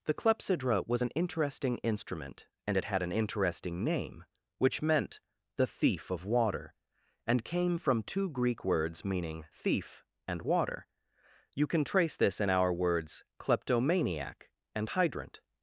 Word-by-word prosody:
The 155 - +2
clepsydra 155 - +2
was 120 +1 +2
an 125 -1 +1
interesting 155 -7 0
instrument, 110 -2 -4 0.2
and 100 -1 0
it 95 - +2
had 95 -3 -1
an 90 - -3
interesting 95 -5 0
name, - - -2 0.3
which 130 - +3
meant 155 0 +1 0.4
the - - +4
"thief - - 0
of 90 - -3
water" 115 -1 0 0.5
and 120 0 +3
came 175 +2 0
from 130 -8 +2
two 195 - -2
Greek 125 -5 -1
words 80 -2 +1
meaning 85 -5 -3
"thief" - - -3 0.2
and - - -4
"water"; - - 0 0.7
you 150 +2 +2
can 160 0 +2
trace 165 0 +3
this 100 - +3
in 100 -2 +2
our 90 -1 +4
words 85 -2 0
"kleptomaniac" 125 - 0 0.2
and 110 0 -3
"hydrant." 180 +2 -1
115 Hz, 145 wpm, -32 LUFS, 95-155 Hz, 0.7 s, the